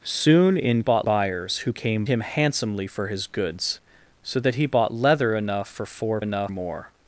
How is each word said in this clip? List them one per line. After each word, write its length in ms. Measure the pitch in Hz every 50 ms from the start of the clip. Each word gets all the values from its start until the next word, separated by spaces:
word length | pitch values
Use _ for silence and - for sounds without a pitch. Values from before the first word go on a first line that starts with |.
| -
Soon 540 | - - - - 151 156 170 185 190 190
in 240 | 170 - 120 120 117
bought 280 | 113 131 117 110
buyers, 580 | - 107 107 104 101 98 92 90 90 92 - -
who 140 | - 185
came 320 | 185 - - 117 110 107 104
him 140 | 117 127 113
handsomely 680 | 107 - - 151 151 147 - - 127 110 104 98 95
for 220 | 95 - - 101 98
his 180 | 104 95 92
goods, 540 | - - 110 98 82 82 92 - - - - _ _ _ - _ _ _ _
so 180 | _ - - 131
that 160 | 120 131 117
he 100 | 131 151
bought 280 | 135 - 120 113 - -
leather 400 | 113 123 139 156 147 135 113 110
enough 340 | 107 104 101 101 101 98 -
for 180 | - - 104
four 340 | - - - 120 110 110 107
enough 340 | 107 104 101 101 101 98
more. 400 | 98 92 90 87 82 78 - - _ _ _